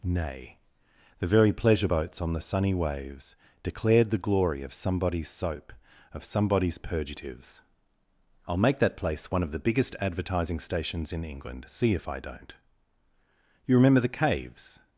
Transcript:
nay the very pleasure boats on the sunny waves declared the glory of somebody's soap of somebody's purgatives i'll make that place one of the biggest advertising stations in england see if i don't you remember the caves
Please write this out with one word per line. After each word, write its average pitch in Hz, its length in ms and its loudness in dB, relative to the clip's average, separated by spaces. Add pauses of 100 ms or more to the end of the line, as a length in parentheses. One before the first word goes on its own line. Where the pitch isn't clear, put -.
nay 76 540 -4 (600)
the 92 80 -2
very 107 260 6
pleasure 107 340 4
boats 80 360 0
on 85 120 -2
the 80 80 -2
sunny 98 320 0
waves 71 600 -6 (300)
declared 110 460 4
the 107 80 0
glory 90 440 2
of 67 100 -10
somebody's 87 560 -2
soap 78 440 -6 (400)
of - 120 -10
somebody's 98 540 2
purgatives 71 840 -8 (840)
i'll 87 100 -2
make 123 220 2
that 101 180 2
place 80 340 -4
one 92 120 0
of 80 80 -2
the 76 80 -6
biggest 120 420 0
advertising 87 600 -2
stations 82 520 -4
in 82 120 -6
england 65 440 -12
see 113 260 0
if 80 120 -4
i 67 140 -6
don't - 340 -14 (1120)
you 127 100 6
remember 131 240 8
the 120 80 -2
caves 76 720 -4 (160)